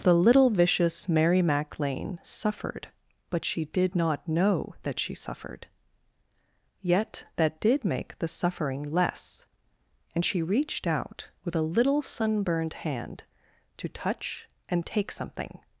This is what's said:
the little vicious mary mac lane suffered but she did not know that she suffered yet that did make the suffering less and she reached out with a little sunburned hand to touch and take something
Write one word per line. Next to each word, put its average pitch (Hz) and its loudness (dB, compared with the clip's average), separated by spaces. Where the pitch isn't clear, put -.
the 180 8
little 247 6
vicious 175 2
mary 170 4
mac 151 0
lane 147 -4
suffered - -4
but 170 -2
she 160 -4
did 180 0
not 165 0
know 170 0
that 139 -4
she - -6
suffered - -10
yet 185 0
that 156 2
did 247 2
make 127 -2
the 160 -2
suffering 143 -2
less - -2
and 170 0
she - 0
reached 196 -2
out - -4
with 165 -2
a 165 2
little 247 2
sunburned 190 -2
hand - -6
to - -8
touch - -6
and 175 0
take - -2
something - -8